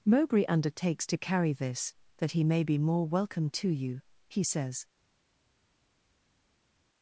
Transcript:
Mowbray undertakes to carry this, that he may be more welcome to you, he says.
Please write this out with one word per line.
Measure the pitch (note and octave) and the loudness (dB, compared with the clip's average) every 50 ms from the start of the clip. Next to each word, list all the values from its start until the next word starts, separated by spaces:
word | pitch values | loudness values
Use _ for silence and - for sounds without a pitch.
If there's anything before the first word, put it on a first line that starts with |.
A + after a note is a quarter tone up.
| _ | _
Mowbray | G#3 A3+ C4+ D#4+ D4+ A#3+ G#3 F#3+ | 6 4 4 4 4 2 2 2
undertakes | - E3+ D#3+ D3 D3+ - - F3 F3+ D#3 - - | 4 2 2 2 0 -4 -2 -2 -2 -2 -2 -4
to | - F3 | -4 -4
carry | - - - F#3+ F#3 E3+ D#3 C#3+ | -4 -2 -2 0 2 2 2 0
this, | - C3+ B2+ B2 - - - - - - - _ | -2 -4 -6 -4 -6 -8 -8 -10 -14 -20 -20 _
that | _ E3 D3 | _ -4 -2
he | - E3 D#3 | 0 2 2
may | D#3 E3 E3 E3 | 4 2 2 2
be | D#3 D3+ C#3+ | 2 0 2
more | D3 D#3+ E3+ E3+ E3+ | 2 2 0 0 0
welcome | D#3 D#3+ F#3 G#3 G3+ - F3 D#3 D3 | 0 0 -2 -2 -2 -4 -4 -4 -4
to | - - - | -4 -2 -2
you, | F#3+ D#3+ C3+ C3 B2+ B2 C3 _ _ - _ _ | -2 -2 -2 -4 -6 -6 -8 _ _ -20 _ _
he | _ - G#3 | _ -4 -4
says. | F3 - - D#3+ C3+ B2+ B2+ - - _ _ _ _ _ _ _ _ _ _ _ _ _ _ _ _ _ _ _ _ _ _ _ _ _ _ _ _ _ _ _ _ _ _ _ _ _ _ _ _ _ _ _ | -2 -2 -2 -4 -4 -4 -6 -10 -12 _ _ _ _ _ _ _ _ _ _ _ _ _ _ _ _ _ _ _ _ _ _ _ _ _ _ _ _ _ _ _ _ _ _ _ _ _ _ _ _ _ _ _